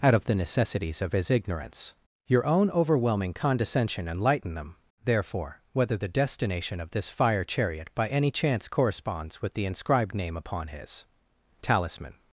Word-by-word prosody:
Out 135 Hz, -4 st, +8 dB
of 105 Hz, -, +1 dB
the 115 Hz, -, +2 dB
necessities 80 Hz, -2 st, +1 dB
of 95 Hz, -, -2 dB
his 95 Hz, -3 st, +1 dB
ignorance 100 Hz, -, -1 dB, 0.3 s
your 125 Hz, -1 st, +4 dB
own 185 Hz, +7 st, +4 dB
overwhelming 120 Hz, -, +2 dB
condescension 115 Hz, -, +1 dB
enlighten 95 Hz, -, +1 dB
them, 80 Hz, +1 st, -11 dB, 0.3 s
therefore, -, -, -1 dB
whether 125 Hz, -3 st, +2 dB
the 100 Hz, -1 st, -4 dB
destination 90 Hz, -8 st, -1 dB
of 80 Hz, -, -10 dB
this -, -, -1 dB
fire -, -, +2 dB
chariot 80 Hz, 0 st, -2 dB
by 115 Hz, -2 st, 0 dB
any 145 Hz, +1 st, +2 dB
chance 135 Hz, -9 st, +1 dB
corresponds 80 Hz, 0 st, -1 dB
with 100 Hz, -, -4 dB
the 105 Hz, -, -2 dB
inscribed 105 Hz, +3 st, +1 dB
name 85 Hz, -5 st, -4 dB
upon 80 Hz, 0 st, -7 dB
his 75 Hz, -1 st, -5 dB, 0.6 s
talisman?" -, -, 0 dB
105 Hz, 155 wpm, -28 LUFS, 85-130 Hz, 0.6 s, Out